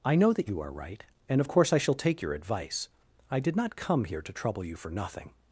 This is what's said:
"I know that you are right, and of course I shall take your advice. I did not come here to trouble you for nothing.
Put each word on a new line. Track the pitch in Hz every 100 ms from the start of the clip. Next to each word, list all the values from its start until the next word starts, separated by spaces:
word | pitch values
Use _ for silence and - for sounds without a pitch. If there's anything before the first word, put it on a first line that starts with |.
"I | 131
know | 160 214
that | 214 135
you | 90
are | 73
right, | 71 78 101 - _ -
and | 135
of | 143
course | 180 165
I | 156
shall | -
take | 135 165 160
your | 80
advice. | 73 85 101 71 - - _ _ _ _
I | 135
did | 151 170
not | 233
come | - - 156
here | 90 78
to | -
trouble | - 117 101
you | 87 82
for | -
nothing. | 90 90 - - _ _